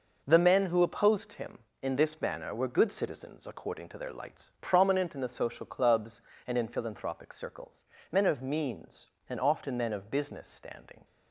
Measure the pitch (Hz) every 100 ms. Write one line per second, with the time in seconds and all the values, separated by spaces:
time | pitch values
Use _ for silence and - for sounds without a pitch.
0 | _ _ - 165 180 190 190 175 175 -
1 | 208 214 - - - - _ _ 135 131
2 | 151 - 110 80 82 110 127 120 208 -
3 | 104 78 - 55 - - 98 87 85 -
4 | 73 62 58 - - _ - 180 196 185
5 | 180 139 127 - 120 - 107 - 123 113
6 | 110 - _ - - 123 113 123 113 107
7 | 90 82 - - 82 - - - _ -
8 | - 185 202 135 131 151 143 92 - -
9 | - _ _ 117 139 156 - 123 117 104
10 | 101 139 143 90 - - - - - -
11 | - _ _